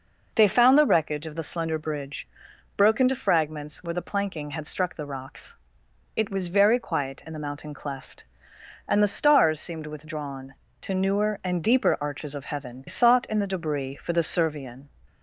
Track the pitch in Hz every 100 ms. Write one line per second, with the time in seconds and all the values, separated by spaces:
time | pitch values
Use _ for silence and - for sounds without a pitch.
0 | _ _ _ - 208 - 247 277 277 170
1 | - 151 156 151 156 175 165 160 156 147
2 | 139 - - - - - _ - 208 220
3 | 254 254 - 170 156 156 151 - 170 170
4 | - 202 202 156 147 147 151 - 180 -
5 | 143 135 135 - - - _ _ _ _
6 | _ - 220 190 175 190 202 240 - 160
7 | 135 135 - 156 147 147 151 147 147 135
8 | - - - _ _ - - - - 208
9 | 208 - 294 294 165 156 - 160 151 151
10 | 151 156 143 135 135 - _ _ - 185
11 | 190 202 214 214 185 180 185 254 190 -
12 | 147 139 147 139 - 147 135 123 131 -
13 | 240 247 - 214 196 185 160 143 135 139
14 | - 170 160 - 165 147 135 123 147 _
15 | - _